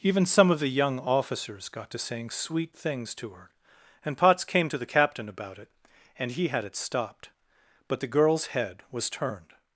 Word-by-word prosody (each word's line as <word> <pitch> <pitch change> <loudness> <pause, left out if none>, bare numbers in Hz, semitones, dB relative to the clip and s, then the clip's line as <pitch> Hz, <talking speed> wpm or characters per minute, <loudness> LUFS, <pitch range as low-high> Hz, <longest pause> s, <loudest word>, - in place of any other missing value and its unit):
Even 195 -1 +3
some 190 +1 +7
of 170 -3 +3
the 145 - 0
young 135 -1 +1
officers 125 -6 -2
got - - -13
to - - -8
saying 115 -1 -6
sweet 165 0 -3
things 135 -9 -5
to - - -10
her, - - -22 0.5
and 150 -3 -5
Potts 185 +2 +6
came 180 -4 +2
to 145 - -3
the 120 - -7
captain 145 -6 +2
about 100 -1 -12
it, - - -19 0.5
and 125 -1 -4
he 175 +8 -1
had 135 -8 -2
it 100 - -13
stopped; - - -5 0.6
but - - -3
the - - -5
girl's 155 +2 +3
head 110 - -4
was 120 -2 -2
turned. 90 -7 -7
140 Hz, 195 wpm, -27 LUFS, 115-160 Hz, 0.6 s, some